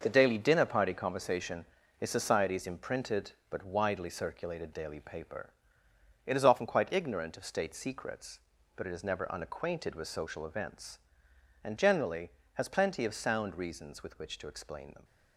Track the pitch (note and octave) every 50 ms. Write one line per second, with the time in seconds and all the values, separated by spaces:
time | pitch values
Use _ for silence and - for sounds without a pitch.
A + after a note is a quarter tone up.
0 | - A2+ G#2 C3+ C3 B2+ A2+ G#2 G#2+ C#3+ D#3 E3+ C#3 - - A2 G2 F#2 F2+ -
1 | - F#2 F2+ F#2 - - F#2 F2+ - - F2+ E2+ E2+ - _ _ _ _ _ _
2 | F#2+ - - A#2+ - - A#2 G#2 G2 F#2 F#2 F#2 - F#2 F2 E2 - - B2+ C3
3 | B2+ - A2+ G2+ F#2 - - _ _ _ D#2+ D2+ F#2 F#2+ F#2 G#2 G#2+ G#2 G2+ F#2
4 | F2 E2+ - - G2 E2+ D#2+ - - F2 E2+ E2 E2+ D#2+ - E2 D#2+ D2+ D2+ D2
5 | - - - E2 D2+ - C#2 - - - _ _ _ _ _ _ _ _ _ _
6 | _ - - _ _ - C3 C3+ C3+ C3 B2 - B2 - - B2 G#2+ - - F#3+
7 | F3+ C#3+ G#2+ F2 D#2+ E2 - - - - - G2 E2 E2 - - - F#2 - -
8 | - - - - - - - - _ _ _ _ _ _ _ - - F#2 F2 E2+
9 | G2+ G2 F#2+ F2+ - - - F2+ E2 - - - - E3+ F3 D#3 - - C#2 D#2+
10 | D#2+ - - F#2+ D#2+ D#2+ - E2 D#2 D#2+ D2+ G#2+ F#2+ C2+ - - - - - -
11 | _ _ _ _ _ _ _ - _ _ _ _ - G#2 G#2+ - F#3+ G3+ G3+ E3
12 | B2 F2+ E2 E2+ F2 - - _ _ _ _ - B2+ - - - G3 G3 - -
13 | A#2+ G#2+ G2+ - - B2 A2 A2 G#2+ G2+ D#2+ E2+ F2+ E2+ D#2 - D#2+ D2 D2+ -
14 | - D#2+ - _ D#2 - - - - D2+ - - - - D#2 C#2+ C#2 C#2+ - -
15 | - _ _ _ _ _ _